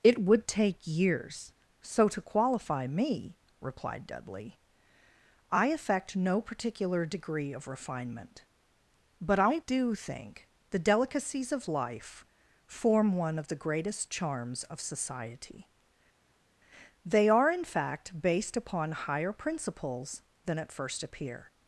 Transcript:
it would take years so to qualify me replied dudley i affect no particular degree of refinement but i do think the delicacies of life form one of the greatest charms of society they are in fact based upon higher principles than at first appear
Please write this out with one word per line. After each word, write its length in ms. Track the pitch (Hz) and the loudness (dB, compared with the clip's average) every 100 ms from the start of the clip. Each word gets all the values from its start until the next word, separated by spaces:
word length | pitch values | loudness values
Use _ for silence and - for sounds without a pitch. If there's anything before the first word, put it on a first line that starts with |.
it 160 | 220 240 | 8 6
would 280 | 185 220 - | 6 6 4
take 400 | 202 208 175 - | 2 2 0 -4
years 640 | 160 190 156 - - - _ _ _ | 2 2 2 -4 -14 -16 _ _ _
so 260 | - - 214 | -4 4 4
to 120 | - | 2
qualify 680 | - 208 247 240 - 147 127 | -2 0 2 0 -2 -4 -2
me 480 | 156 294 233 - - _ _ | -2 0 -2 -6 -16 _ _
replied 480 | 131 - 123 113 - | -10 -8 -8 -8 -10
dudley 500 | 62 - 95 107 - _ _ _ _ _ _ _ _ _ | -12 -10 -12 -12 -18 _ _ _ _ _ _ _ _ _
i 160 | - 240 | 2 2
affect 480 | 311 - 190 - | 0 0 0 0
no 260 | 190 185 196 | 0 2 2
particular 640 | - 226 233 - 185 180 | -2 -6 -6 -2 -2 0
degree 480 | 165 170 - 156 143 | -2 -4 -4 -4 -4
of 140 | 131 135 | -6 -10
refinement 760 | 131 - 127 123 117 - - _ _ _ _ _ _ _ _ | -10 -8 -8 -6 -10 -14 -20 _ _ _ _ _ _ _ _
but 180 | 165 196 | 2 6
i 220 | 202 320 | 6 4
do 380 | - 254 247 208 | 0 0 2 -2
think 520 | - 127 107 - - _ _ | -6 -10 -12 -18 -20 _ _
the 100 | 190 | 2
delicacies 720 | 160 214 254 285 - 277 254 | 4 4 4 -2 -4 -6 -4
of 160 | 285 - | -4 -2
life 580 | 151 120 113 - - - _ _ _ _ | -2 -2 -6 -12 -20 -20 _ _ _ _
form 480 | - 233 220 214 | 0 4 6 4
one 240 | 180 160 160 | 2 0 -2
of 120 | 147 | -4
the 100 | 151 | -4
greatest 500 | 160 156 180 214 - | -2 0 -2 -6 -8
charms 540 | - 160 131 120 127 - | -4 -2 -2 -4 -8 -10
of 160 | 160 | -10
society 880 | - 151 - 131 113 123 - - - _ _ _ _ _ _ _ _ _ _ - - _ | -8 -6 -6 -6 -10 -12 -16 -18 -20 _ _ _ _ _ _ _ _ _ _ -20 -20 _
they 240 | 175 214 214 | 2 6 8
are 220 | 220 285 | 6 6
in 140 | 359 | 2
fact 540 | 330 170 139 143 - 170 | -2 -2 -2 -6 -10 -2
based 380 | 180 175 - 240 | 0 0 -2 -8
upon 360 | - 180 156 | -4 -4 -4
higher 400 | 156 - 147 180 | -4 -4 -2 -2
principles 880 | 214 302 320 - - 147 123 135 - _ _ - | -4 -6 -4 -8 -6 -6 -6 -10 -14 _ _ -4
than 100 | 160 | -4
at 160 | 156 | -6
first 300 | - 135 - | -8 -8 -6
appear 480 | 156 - 139 120 - _ | -10 -8 -10 -10 -16 _